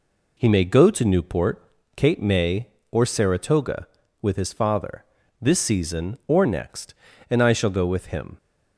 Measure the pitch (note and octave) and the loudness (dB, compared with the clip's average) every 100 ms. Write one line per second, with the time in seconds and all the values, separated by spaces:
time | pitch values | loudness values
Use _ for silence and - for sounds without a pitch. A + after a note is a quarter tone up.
0 | _ _ _ _ A#2+ G2+ F2+ B2+ F#3 - | _ _ _ _ 2 4 4 6 6 4
1 | A2 F#2 E2+ F2+ F#2 - _ _ _ - | 0 0 0 -2 -2 -4 _ _ _ -2
2 | C#3+ F3+ G#2 F#2+ E2+ F#2+ B2 _ _ A2+ | 0 0 0 0 0 -4 -8 _ _ -2
3 | B2 - G2 F2+ - D3+ B2 - - _ | -2 0 0 -2 0 -2 -2 -10 -12 _
4 | _ _ G#2 F#2+ F#2 - G#2+ G#2 - - | _ _ -4 -4 -6 -4 -2 -2 -4 -16
5 | _ _ _ _ A#2 F3+ - G2+ D#2+ E2 | _ _ _ _ 0 0 0 -2 -2 -6
6 | F2 A#2+ - E3 F3+ D#2+ - - - _ | -8 -10 -2 0 2 -2 -8 -16 -18 _
7 | - - _ A#2+ A#2+ A2+ A2 F#2+ F2+ F#2 | -20 -20 _ 2 2 2 0 0 -2 -2
8 | - D#2 - - _ _ _ | -6 -10 -10 -18 _ _ _